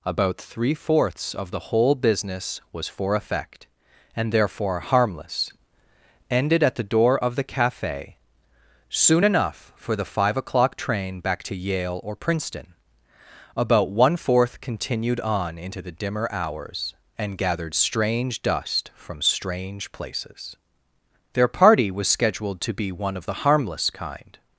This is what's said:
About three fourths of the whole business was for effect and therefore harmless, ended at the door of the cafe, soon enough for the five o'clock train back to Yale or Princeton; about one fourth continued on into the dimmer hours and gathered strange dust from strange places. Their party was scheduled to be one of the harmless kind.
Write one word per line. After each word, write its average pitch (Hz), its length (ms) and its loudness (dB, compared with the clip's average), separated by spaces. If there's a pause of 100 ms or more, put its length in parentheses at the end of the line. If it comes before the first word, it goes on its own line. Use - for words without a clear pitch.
About 92 380 0
three 120 320 -2
fourths 147 640 -2
of 92 160 -6
the - 180 -8
whole 120 240 4
business 101 640 -2 (140)
was 82 140 -6
for 98 280 -2
effect - 520 -6 (480)
and 113 160 -2
therefore 101 480 0
harmless, 113 760 0 (760)
ended 151 340 2
at 135 120 2
the 117 80 -4
door 117 360 4
of 123 160 -2
the 135 80 -2
cafe, 92 760 -2 (720)
soon 165 360 4
enough 151 520 0
for 113 200 -4
the 98 100 -4
five 107 320 0
o'clock 131 400 0
train 95 420 -4
back 92 240 -2
to 104 120 -6
Yale 90 460 -2
or 104 140 -8
Princeton; - 580 -4 (840)
about 110 320 4
one 127 260 4
fourth 123 460 2
continued 117 580 -2
on 90 380 -2
into 92 240 -8
the 87 100 -10
dimmer 104 400 -4
hours 80 640 -6 (240)
and 101 200 -4
gathered 85 360 -2
strange 117 680 0
dust - 540 -2
from 78 240 -12
strange 95 720 -4
places. - 640 -12 (760)
Their 123 140 6
party 160 440 6
was 95 160 -2
scheduled 104 540 0
to 107 100 -4
be 98 180 -2
one 95 280 -4
of 90 80 -10
the - 180 -6
harmless 139 460 2
kind. - 480 -10 (200)